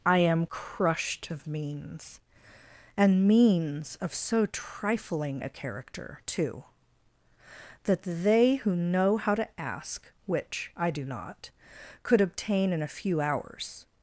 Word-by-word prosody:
I 180 +1 +7
am 165 -1 +4
crushed 165 -1 -2
of 155 -1 -9
means, 145 - -8 0.8
and 195 -1 +6
means 170 -10 +4
of 180 - -4
so 225 -2 +1
trifling 165 - -4
a - - -5
character, - - -10
too, - - -3 1.2
that 190 -3 +2
they 210 +9 +4
who 210 -8 0
know 185 +4 +3
how 205 -2 +1
to 220 0 -2
ask - - -7 0.2
(which - - -4
I 170 -1 0
do 145 -3 -6
not) 130 -2 -10 0.5
could 235 -4 +5
obtain 195 0 +1
in 160 -3 -1
a 150 - -6
few 175 -6 -2
hours... 145 -2 -4
180 Hz, 130 wpm, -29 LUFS, 155-205 Hz, 1.2 s, I